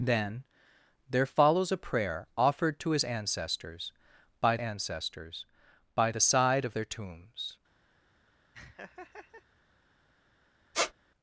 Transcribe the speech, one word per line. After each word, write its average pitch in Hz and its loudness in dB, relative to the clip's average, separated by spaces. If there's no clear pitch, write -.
Then 113 -2
there 127 2
follows 165 4
a 190 0
prayer 92 -2
offered 143 2
to - -4
his 151 2
ancestors 95 -6
by 117 4
ancestors 101 -8
by 113 2
the 110 -6
side 131 4
of 113 -8
their 110 -4
tombs. 95 -12